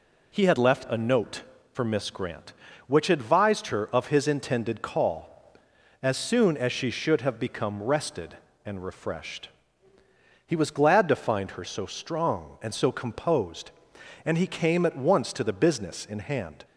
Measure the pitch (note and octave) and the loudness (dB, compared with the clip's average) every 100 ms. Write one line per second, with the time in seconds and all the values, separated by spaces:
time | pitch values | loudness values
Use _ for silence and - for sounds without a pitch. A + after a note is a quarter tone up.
0 | _ _ _ - F#3 C3+ B2 C3+ - A2+ | _ _ _ 2 4 6 6 4 0 -2
1 | A2+ B2+ G2 - - - _ - A#2 G#2 | 2 2 0 -10 -16 -20 _ -4 -2 -2
2 | - - F#2 D#2 - - - - - D3 | -4 -8 -8 -8 -18 -20 -20 -20 2 2
3 | D3+ E3 A2+ E3 G#3+ A3 - A2+ G#2 B2 | 4 0 4 4 4 2 -2 -4 0 0
4 | - D3 C3+ C#3+ - B2 A2+ G#2+ - E3 | 2 0 2 -4 -2 -2 -2 -6 -4 0
5 | A2+ D#2+ - - _ _ _ _ _ _ | 0 -2 -12 -20 _ _ _ _ _ _
6 | C3+ C3 - A#3+ G#3 C#3+ B2 - B2+ - | -2 -2 0 4 4 2 -2 -2 -4 -2
7 | - D#3 C#3 A2 B2+ - G#2+ G2+ G#2+ D3 | 0 2 0 -2 -6 -4 -4 -4 -2 -2
8 | - - D#2+ - _ _ G#2+ G2 F2+ - | -2 -10 -12 -16 _ _ -12 -8 -10 -8
9 | A2 D#2+ - - - _ _ _ _ _ | -8 -8 -10 -14 -16 _ _ _ _ _
10 | _ _ _ _ _ E3 D3 - D3 G3 | _ _ _ _ _ 0 0 4 6 6
11 | F3 B2+ - G#2 F#2+ - F2+ - F#2+ - | 4 0 0 -2 -2 -8 -10 -8 -8 -10
12 | - E3 E3 G2+ D2+ C#2+ A2+ - C3+ - | -8 -2 -2 -2 -8 -10 -10 0 0 0
13 | A#2+ - - D#3 F2+ E2 - _ _ - | -8 -4 0 0 0 -10 -18 _ _ -20
14 | - - D3+ E3 F#3 - D#3+ F3 E3+ D3+ | -20 -8 -2 0 0 0 0 2 0 0
15 | C3+ F#3+ A#2 - A2 F#2+ D#3 B2+ F2+ - | 2 2 0 -4 -4 2 2 2 -8 -12
16 | - G#2 G2 C#3 E2+ C#2+ - | -10 -10 -6 -6 -6 -12 -20